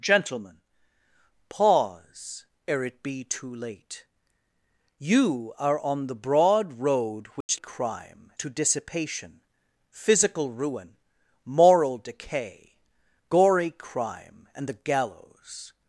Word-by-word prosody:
Gentlemen, 125 Hz, -, +1 dB, 0.9 s
pause -, -, 0 dB, 0.2 s
ere 135 Hz, -, -1 dB
it 125 Hz, 0 st, -9 dB
be 135 Hz, -2 st, -8 dB
too 125 Hz, 0 st, -7 dB
late. 115 Hz, -5 st, -12 dB, 0.9 s
You 145 Hz, -, +1 dB
are 145 Hz, +1 st, 0 dB
on 140 Hz, -1 st, -4 dB
the 130 Hz, -, -8 dB
broad 160 Hz, -, +3 dB
road 115 Hz, -5 st, -2 dB
which -, -, -2 dB
crime -, -, -9 dB
to 150 Hz, -, -7 dB
dissipation, 150 Hz, -, -2 dB, 0.5 s
physical 200 Hz, -, +2 dB
ruin, 125 Hz, -, -7 dB, 0.5 s
moral 155 Hz, -1 st, +6 dB
decay, -, -, -10 dB, 0.5 s
gory 180 Hz, -1 st, +5 dB
crime -, -, -10 dB
and 140 Hz, -, -8 dB
the 135 Hz, -, -6 dB
gallows! 135 Hz, -5 st, -6 dB
140 Hz, 100 wpm, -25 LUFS, 125-165 Hz, 0.9 s, moral